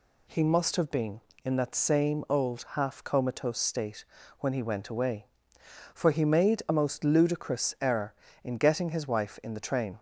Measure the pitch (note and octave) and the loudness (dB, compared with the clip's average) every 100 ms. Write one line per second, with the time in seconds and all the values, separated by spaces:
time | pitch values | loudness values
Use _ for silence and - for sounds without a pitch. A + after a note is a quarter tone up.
0 | _ _ _ - D#3 E3 E3+ - D3+ C3+ | _ _ _ 0 2 2 2 -2 -2 -2
1 | A2 G#2+ _ _ C3 C3 B2 - - D3 | -2 -8 _ _ -2 0 0 -2 2 2
2 | D3 D3 - C#3+ B2+ A#2+ - - C3+ - | 2 -2 0 0 0 -4 -8 -4 -4 -4
3 | - C#3 C3 - B2+ A#2 - - G#2+ G#2+ | -2 0 0 -2 -6 -4 -4 -2 -6 -8
4 | - - - - C#3 C3 A2+ G2+ G2 A#2 | -20 -20 -20 -6 -4 -2 -2 -4 -4 -2
5 | B2+ G#2 - _ _ _ - - - - | -2 -2 -10 _ _ _ -20 -20 -20 0
6 | E3 D#3 D3+ D#3 G3 A3+ - D#3+ D3 - | 2 4 4 4 4 2 0 2 0 0
7 | D3 D#3+ E3+ E3+ - B2 - - C3+ A#2 | 4 6 4 2 -4 -4 -4 -2 0 0
8 | G#2 _ - - B2 A#2 D3 D#3 E3+ D#3+ | -2 _ -20 -14 -8 2 2 2 -2 -4
9 | C#3 A2+ G#2 - A#2 G#2+ - C3 G#2+ F2 | 0 0 -2 -6 -10 -8 -2 -2 -2 -6